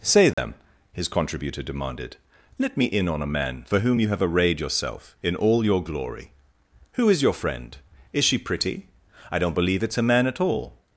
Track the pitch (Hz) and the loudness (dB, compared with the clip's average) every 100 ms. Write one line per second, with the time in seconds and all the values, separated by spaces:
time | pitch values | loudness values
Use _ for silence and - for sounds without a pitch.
0 | - 208 180 - 55 - _ _ _ - | 4 6 6 2 -8 -12 _ _ _ -8
1 | 85 87 76 76 71 71 65 69 67 62 | -2 0 0 -4 -6 -6 -8 -6 -6 -8
2 | 60 - _ _ _ - 262 - 127 101 | -12 -14 _ _ _ -6 -4 0 0 2
3 | 90 76 73 73 65 64 - 101 120 120 | 0 -2 -2 -2 -4 -8 -2 0 2 2
4 | 107 101 90 87 90 80 76 - 65 52 | 2 2 2 2 2 0 -4 -4 -6 -8
5 | - _ 90 87 107 117 107 95 82 73 | -18 _ -4 0 2 4 4 2 0 -6
6 | 64 58 - _ _ _ _ _ - - | -6 -10 -16 _ _ _ _ _ -10 2
7 | 226 175 131 90 80 62 60 - _ - | 4 4 2 2 -4 -6 -12 -18 _ -20
8 | - 143 135 123 - 85 92 196 - _ | -6 -2 0 0 -2 -4 -4 -6 -12 _
9 | _ - - 87 87 82 87 95 110 - | _ -20 -6 -2 0 2 2 0 0 0
10 | 117 123 127 127 180 147 62 - _ | 2 2 2 0 -2 -2 -6 -16 _